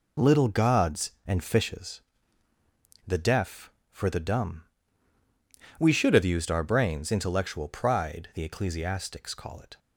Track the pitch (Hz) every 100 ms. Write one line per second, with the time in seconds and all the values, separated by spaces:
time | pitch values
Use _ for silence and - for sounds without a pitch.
0 | _ - 127 151 123 104 113 123 85 76
1 | - _ - 92 - 113 - - 92 -
2 | _ _ _ _ _ _ _ _ _ _
3 | - 92 85 123 95 - - _ _ -
4 | 98 87 82 117 95 80 - _ _ _
5 | _ _ _ _ _ _ - - 160 151
6 | 277 135 90 85 82 82 80 120 107 76
7 | 78 104 92 92 95 85 73 - 120 117
8 | 80 82 85 - 80 - 95 82 85 95
9 | - - - - - - - - _